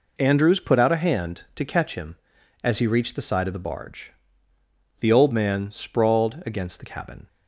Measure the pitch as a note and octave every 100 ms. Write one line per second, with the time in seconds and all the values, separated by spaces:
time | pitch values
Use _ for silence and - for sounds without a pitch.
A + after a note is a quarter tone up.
0 | _ - C3+ C#3+ D#3+ G3 - B2 B2+ E3
1 | F3 A2+ F2 F2+ - - - F3 D#3+ -
2 | D#2+ E2+ _ _ _ _ A#2+ A2+ A#2 A#2
3 | A#2+ - - F#2+ F#2 F#2 E2 D2 - -
4 | - _ _ _ _ _ _ _ _ _
5 | A2 A#2 C#3+ A#2 G#2 G2 G2+ - - A#2+
6 | A2 A2+ A2 C#3 C3 G#2+ F2+ - - -
7 | - - - _